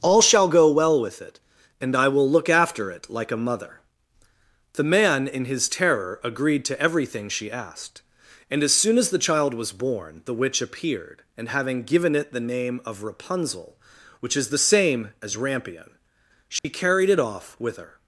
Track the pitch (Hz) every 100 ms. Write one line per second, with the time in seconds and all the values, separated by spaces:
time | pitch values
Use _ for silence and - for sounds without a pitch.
0 | 175 214 220 220 185 170 156 151 160 151
1 | 107 - 87 - _ _ _ _ 131 127
2 | 135 139 139 160 165 165 170 - 98 87
3 | - 113 113 113 120 117 - - _ _
4 | _ _ _ _ _ _ _ - 147 190
5 | 208 139 135 131 127 131 - - 180 120
6 | 92 104 120 117 147 147 - 135 160 165
7 | 127 113 104 - 107 120 95 - - -
8 | _ _ _ - _ 143 147 - 214 233
9 | 233 185 - 156 147 117 110 95 131 113
10 | 80 80 - 117 135 - 120 - 165 110
11 | 85 - _ - 117 139 131 127 113 170
12 | 175 147 143 123 117 123 123 123 113 101
13 | 107 113 - 185 151 92 82 _ _ -
14 | - _ 123 143 127 143 - 208 180 123
15 | 104 _ 104 101 135 131 - 82 - _
16 | _ _ _ _ _ - 147 - 180 190
17 | 190 185 120 95 - - 117 95 82 _